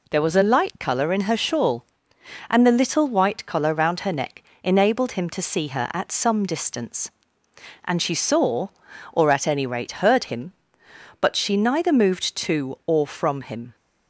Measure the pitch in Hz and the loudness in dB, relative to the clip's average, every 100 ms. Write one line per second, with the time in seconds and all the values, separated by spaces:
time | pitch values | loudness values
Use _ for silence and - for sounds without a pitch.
0 | _ 151 160 180 202 254 - _ - 127 | _ 0 2 2 4 2 0 _ -4 0
1 | 151 196 196 226 - 320 180 120 _ _ | 0 0 0 -2 0 0 0 -2 _ _
2 | _ _ - - - 233 247 240 262 311 | _ _ -20 -18 0 4 6 4 2 2
3 | 294 214 190 - - 165 151 156 160 175 | 0 2 0 -2 -6 -2 0 2 0 0
4 | 202 151 - - _ _ - 190 202 226 | -4 -4 -6 -10 _ _ 2 4 4 2
5 | 254 - 175 - - 185 151 135 120 180 | -2 -2 -4 -6 -6 -4 -4 -4 -4 -6
6 | - - 233 220 190 160 - - 233 - | -6 -2 0 0 -2 -4 -6 -8 -10 -10
7 | - _ _ _ _ - - - - 175 | -12 _ _ _ _ -20 -20 -12 -4 -2
8 | - 160 - 311 240 120 196 _ - - | -2 -2 0 2 2 -2 -6 _ -20 -20
9 | - - 151 139 - 143 131 120 117 - | -4 2 4 4 2 -2 -2 -4 -8 0
10 | 202 254 - 120 151 _ _ _ _ - | 2 4 0 -8 -8 _ _ _ _ -20
11 | - - - - - 202 226 294 349 277 | -20 -2 -2 0 0 2 2 0 2 4
12 | 196 185 - - - 156 131 - - 160 | 4 2 -6 -6 -2 -2 -2 -8 0 0
13 | 143 - 160 139 123 113 120 _ _ _ | 0 -2 -2 -2 -8 -10 -12 _ _ _